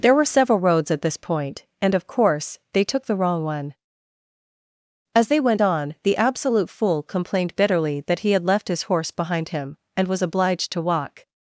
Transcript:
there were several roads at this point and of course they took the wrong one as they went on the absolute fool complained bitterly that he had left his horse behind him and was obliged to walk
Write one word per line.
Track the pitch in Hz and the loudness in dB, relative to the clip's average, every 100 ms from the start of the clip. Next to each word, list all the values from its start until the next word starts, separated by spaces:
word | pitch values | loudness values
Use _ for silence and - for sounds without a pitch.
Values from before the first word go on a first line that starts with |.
there | 233 | 4
were | 277 | 4
several | 294 277 262 208 | 4 2 2 2
roads | 180 165 156 | 4 2 0
at | 151 | -2
this | 160 | -2
point | - - 160 139 - _ _ | -4 -4 -4 -4 -10 _ _
and | 196 | 0
of | 190 - | 0 -2
course | - 208 147 - - _ | 2 2 2 -6 -16 _
they | 196 | -2
took | 202 269 | 0 -2
the | - | -2
wrong | 196 180 175 | -2 0 -2
one | 156 151 143 - _ _ _ _ _ _ _ _ _ _ _ _ _ | -4 -6 -8 -14 _ _ _ _ _ _ _ _ _ _ _ _ _
as | 233 226 | 0 4
they | 302 | 2
went | 254 214 | 2 2
on | 202 160 147 - | 2 0 -4 -2
the | 196 - | -2 2
absolute | 233 254 269 226 180 | 0 0 0 0 -2
fool | - 208 156 | -2 0 0
complained | - 185 175 190 180 - | -2 -4 -2 -2 -2 0
bitterly | 202 175 156 143 - | 0 2 0 -4 -2
that | 175 | -2
he | 208 | 2
had | 196 175 | 2 2
left | 202 - | -2 -2
his | 170 | -6
horse | - 175 160 | -2 -2 -2
behind | - 165 165 160 | -6 -4 -4 -4
him | 151 139 151 _ - | -6 -8 -14 _ -4
and | 185 | -2
was | 185 | -2
obliged | 175 190 185 180 - | -2 0 0 0 -4
to | 175 | -4
walk | 165 170 139 - _ _ | -2 -2 -4 -14 _ _